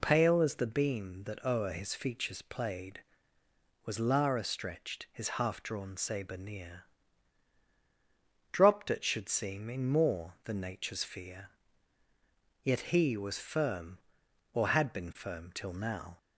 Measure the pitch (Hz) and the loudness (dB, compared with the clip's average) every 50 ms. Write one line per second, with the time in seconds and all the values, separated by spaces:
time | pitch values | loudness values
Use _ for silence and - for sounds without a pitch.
0 | - - 151 160 165 170 170 170 165 143 - - 123 113 110 143 143 143 131 110 | 4 6 6 8 8 8 8 6 4 4 2 0 -2 0 2 2 2 2 0 -2
1 | 98 92 90 92 98 107 107 - - 127 123 113 104 92 85 87 98 - - - | -4 -6 -8 -8 -8 -8 -8 -4 -2 0 2 2 0 0 -2 -4 -6 -8 -8 -4
2 | - 135 117 - - - 95 - - _ - - 120 110 95 90 92 95 95 - | -4 -4 -4 -2 -6 -6 -6 -12 -14 _ -6 -4 -2 -2 -2 -4 -8 -10 -14 -16
3 | - _ _ _ _ _ _ _ _ _ _ _ _ _ _ _ _ - 104 104 | -20 _ _ _ _ _ _ _ _ _ _ _ _ _ _ _ _ -8 -4 0
4 | 117 117 135 143 147 143 131 117 104 - - - - 92 87 - _ - - - | 2 4 4 4 4 2 2 0 -2 -4 -6 -6 -6 -8 -8 -8 _ -12 -10 -10
5 | - _ _ - 107 - - - 120 113 98 - _ - 113 101 98 98 98 92 | -12 _ _ -8 -6 -4 0 0 0 0 0 -4 _ -6 -6 -6 -6 -8 -8 -6
6 | - - 110 101 95 - 95 90 95 104 104 98 90 87 85 90 - _ _ _ | -4 -4 -4 -4 -4 -6 -10 -10 -8 -10 -10 -10 -10 -12 -14 -16 -18 _ _ _
7 | _ _ _ _ _ _ _ _ _ _ _ _ _ _ _ _ _ _ _ _ | _ _ _ _ _ _ _ _ _ _ _ _ _ _ _ _ _ _ _ _
8 | _ _ _ _ _ _ _ _ _ _ - - 185 208 202 - - - 117 - | _ _ _ _ _ _ _ _ _ _ 6 10 10 10 10 6 -2 -4 -4 -2
9 | - - - 113 95 - - - - 98 98 98 107 113 123 135 131 127 139 156 | 0 -2 -2 -2 -4 -4 -4 -2 -2 -4 -6 -6 -8 -6 -4 -2 0 2 4 6
10 | 165 143 104 87 80 85 - _ _ - 107 98 92 92 95 - - - 104 - | 6 4 4 0 -4 -10 -14 _ _ -4 -4 -2 -2 -4 -6 -6 -8 -8 -6 -6
11 | - - - 98 90 90 90 92 98 - _ _ _ _ _ _ _ _ _ _ | -8 -8 -8 -12 -12 -12 -14 -14 -16 -18 _ _ _ _ _ _ _ _ _ _
12 | _ _ _ _ _ _ _ _ _ _ _ _ _ 139 127 - - - - 175 | _ _ _ _ _ _ _ _ _ _ _ _ _ 0 0 0 0 0 2 2
13 | 170 143 113 104 98 101 - - - - - 156 151 127 98 87 82 85 92 - | 2 2 0 -2 -4 -6 -6 -8 -10 -4 -2 0 0 0 -2 -4 -6 -10 -14 -16
14 | _ _ _ _ _ _ _ _ _ _ _ 110 110 101 - 156 151 120 - 101 | _ _ _ _ _ _ _ _ _ _ _ 0 2 4 4 2 2 2 -2 -6
15 | 87 85 - - - 101 90 82 85 90 - - - 95 87 95 104 117 110 87 | -8 -8 -10 -8 -8 -8 -8 -8 -10 -10 -10 -8 -8 -6 -6 -4 -4 -4 -4 -6
16 | - 87 87 _ _ _ _ | -8 -12 -16 _ _ _ _